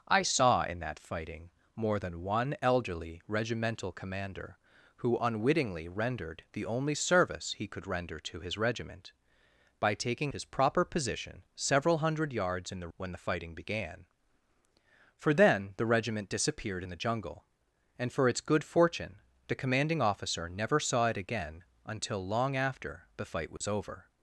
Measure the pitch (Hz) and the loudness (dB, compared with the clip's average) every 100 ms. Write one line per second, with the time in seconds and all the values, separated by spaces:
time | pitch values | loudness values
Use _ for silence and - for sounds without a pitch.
0 | - 196 180 - 127 98 - 87 78 76 | 4 2 4 6 6 6 2 -2 -6 -8
1 | - 90 82 78 87 _ _ - 113 104 | -6 -6 -6 -10 -14 _ _ -2 0 2
2 | 92 85 92 110 131 147 127 127 107 85 | -2 -6 0 0 0 0 4 4 2 -6
3 | 82 82 - 107 113 113 113 113 95 - | -6 -12 -4 -2 0 0 -2 -2 -8 -8
4 | 95 95 98 92 - - _ - - _ | -8 -6 -6 -8 -12 -14 _ -20 -20 _
5 | 123 113 117 110 117 165 120 85 82 92 | 0 2 2 2 2 2 0 -4 -6 -2
6 | 117 127 80 80 - 107 101 120 143 147 | -2 -2 -8 -10 -10 -6 -2 -2 -2 -2
7 | - 180 156 80 - - 107 98 95 90 | 4 4 4 0 -6 -6 -6 -8 -4 -4
8 | 87 78 - 87 87 92 113 120 - 95 | -4 -8 -10 -10 -6 0 0 -2 -8 -14
9 | - _ _ _ _ _ _ _ 107 104 | -18 _ _ _ _ _ _ _ 0 2
10 | 123 120 143 - - - 139 180 180 175 | -2 -2 -2 -6 -6 2 4 4 0 0
11 | 120 76 - 87 _ - - 143 165 165 | -2 -4 -8 -14 _ -6 2 4 4 2
12 | 160 156 156 117 92 90 90 92 85 - | 2 0 -2 -2 -2 -2 -6 -8 -10 -8
13 | 92 90 - 90 82 82 - 107 85 90 | -8 -6 -4 -4 -4 -10 -6 -4 -6 -12
14 | 87 _ _ _ _ _ _ _ _ _ | -20 _ _ _ _ _ _ _ _ _
15 | _ _ 160 151 202 107 98 98 117 113 | _ _ 2 6 6 6 -2 -2 4 4
16 | 113 107 101 110 - - 110 92 90 87 | 2 -4 -4 -2 -2 -2 -6 -6 -6 -4
17 | 120 113 73 80 _ _ _ _ _ - | -2 -2 -6 -12 _ _ _ _ _ -6
18 | 123 - 127 113 - 156 - - 170 - | -4 2 2 2 2 2 4 4 4 4
19 | 87 - _ _ - - 131 131 156 160 | -10 -12 _ _ -6 -2 2 2 2 2
20 | 110 98 98 - 85 90 110 147 - 123 | 2 2 -4 -4 -6 -4 0 2 2 2
21 | 117 110 92 117 78 82 - _ - 107 | 2 0 -4 -4 -6 -10 -20 _ -10 -8
22 | - 104 92 110 135 135 135 127 71 71 | -4 -4 0 2 2 2 -2 -2 -10 -10
23 | - - 104 90 78 - - 104 - 92 | -14 -10 -6 -4 -4 -6 -2 -2 -4 -12
24 | - _ | -16 _